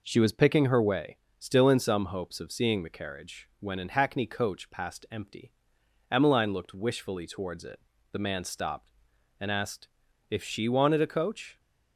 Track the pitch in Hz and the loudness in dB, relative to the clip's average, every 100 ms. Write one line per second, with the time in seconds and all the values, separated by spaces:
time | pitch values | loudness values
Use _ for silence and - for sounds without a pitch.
0 | - 117 110 - 143 160 135 127 104 92 | 2 4 4 4 4 6 4 4 2 0
1 | 76 - _ _ - 131 135 131 - 104 | -6 -16 _ _ 2 6 6 6 2 0
2 | 95 92 87 - 82 - 120 104 82 - | 0 -6 -8 -10 -12 -2 0 0 -4 -10
3 | 78 71 82 - - _ 101 95 92 139 | -12 -12 -16 -18 -20 _ -8 -6 -2 0
4 | 139 143 113 - 113 87 - - 87 - | 2 0 -4 -2 -2 -2 -12 -10 -8 -10
5 | - 113 101 - - _ _ _ _ _ | -14 -12 -12 -16 -20 _ _ _ _ _
6 | _ 127 147 127 107 95 - 95 113 - | _ 2 4 4 2 -2 -8 -4 -4 -4
7 | - 92 87 - 92 85 82 - _ _ | -8 -8 -8 -8 -8 -8 -14 -16 _ _
8 | _ 101 101 95 87 - 85 71 _ _ | _ -6 -2 -4 -6 -6 -6 -6 _ _
9 | _ _ _ _ 101 101 101 - - _ | _ _ _ _ -4 -2 -4 -10 -20 _
10 | _ _ _ 104 - - 113 127 143 156 | _ _ _ -6 -4 -2 0 4 4 4
11 | 151 156 175 - - - _ _ _ | 2 0 -2 -6 -16 -20 _ _ _